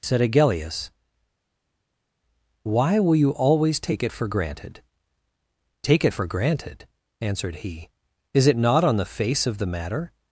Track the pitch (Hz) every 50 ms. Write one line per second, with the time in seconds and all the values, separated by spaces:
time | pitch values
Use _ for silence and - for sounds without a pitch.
0 | - - 127 120 123 117 113 143 151 131 92 82 78 80 - - - - _ _
1 | _ _ _ _ _ _ _ _ _ _ _ _ _ _ _ _ _ _ _ _
2 | _ _ _ _ _ _ _ _ _ _ _ _ _ 107 104 117 131 160 196 220
3 | 202 170 160 156 147 139 - - 131 135 156 151 156 160 151 - - - 117 104
4 | 120 117 - - 120 101 101 104 85 78 73 - - - - - _ _ _ _
5 | _ _ _ _ _ _ _ _ _ _ _ _ _ _ _ _ - - 147 165
6 | - 131 - - 95 85 - 90 107 147 170 - - - - - - _ _ _
7 | _ _ _ _ 117 104 98 - - 90 80 - - 95 82 80 80 _ _ _
8 | _ _ _ _ _ _ - 139 131 147 127 117 117 120 127 156 175 156 117 101
9 | 90 - - - 104 110 131 - - 127 110 98 104 92 87 85 82 87 104 143
10 | 175 170 _ _ _ _